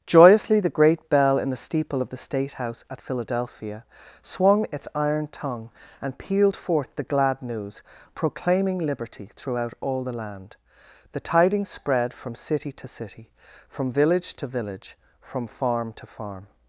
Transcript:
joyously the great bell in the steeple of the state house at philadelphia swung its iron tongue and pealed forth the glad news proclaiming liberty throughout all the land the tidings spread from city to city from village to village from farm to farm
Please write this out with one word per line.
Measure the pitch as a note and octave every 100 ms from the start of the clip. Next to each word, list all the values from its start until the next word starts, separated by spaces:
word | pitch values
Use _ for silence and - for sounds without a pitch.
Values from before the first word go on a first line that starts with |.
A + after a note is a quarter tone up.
| -
joyously | E3 F3 G#3 - G#3+
the | F3+
great | - D3+ E3 _
bell | C#3+ C#3 C3+
in | B2+
the | B2+
steeple | - D#3 D3+ C3+
of | B2
the | B2
state | - C3+ C3+
house | - A#2+ A#2 -
at | C3
philadelphia | - B2+ A2+ A#2+ B2 - G#2+ G#2+ - - - -
swung | - - F#3+ G#3 A3
its | C#3+ -
iron | D3+ D3 D3+ D3+
tongue | - C#3+ A#2+ A2+ - - -
and | C3+ -
pealed | - G3 G3+ F#3+
forth | - D#3+ C3 -
the |
glad | C3 C#3 C3+ B2+
news | B2+ A2+ G2+ - - - - -
proclaiming | D#3 - F3+ F#3 G3 F#3
liberty | D3+ C#3 A2+ - F#2+ -
throughout | - A#2+ A#2 -
all | C#3 C3
the | B2+
land | A#2+ G#2+ G2 F#2+ - _ _ - - _
the | C#3+
tidings | - E3+ F3+ G3+ G3+
spread | - - B2+ A#2+
from | - -
city | - - D3+ D3
to | - B2+
city | - A2 - A2 _ - - _
from | - C3
village | B2+ D3+ F3+ - -
to | B2+
village | B2+ G#2 F#2+ - - _ _
from | - C3 A#2
farm | - B2+ A#2+ A2+
to | A2 -
farm | - G#2 F#2+ G#2 _